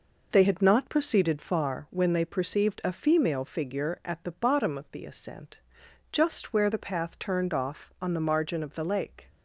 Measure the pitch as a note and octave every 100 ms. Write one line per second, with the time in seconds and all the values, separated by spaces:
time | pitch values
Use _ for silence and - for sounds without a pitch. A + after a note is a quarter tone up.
0 | _ _ _ G3 F#3+ F#3 F#3+ A3+ - D4+
1 | - G#3 E3 D3 - E3+ C#3+ C3 D3+ F3+
2 | F3+ E3+ E3 - F3+ G#3 G#3 - F3+ F3+
3 | D4 E4 G#3 C#3 C3+ - C3+ C3+ D3+ -
4 | - E3+ F3 - A#3+ C#4+ G#3+ C#3+ - -
5 | - - - - - - _ - - -
6 | _ - E4 - - G#3+ G#3 G#3+ - F3+
7 | E3 - - F#3 F3+ D3+ C3 D3 - _
8 | F3+ E3+ D#3 D#3 D#3 E3+ D3+ D#3+ D#3+ G3+
9 | - - - _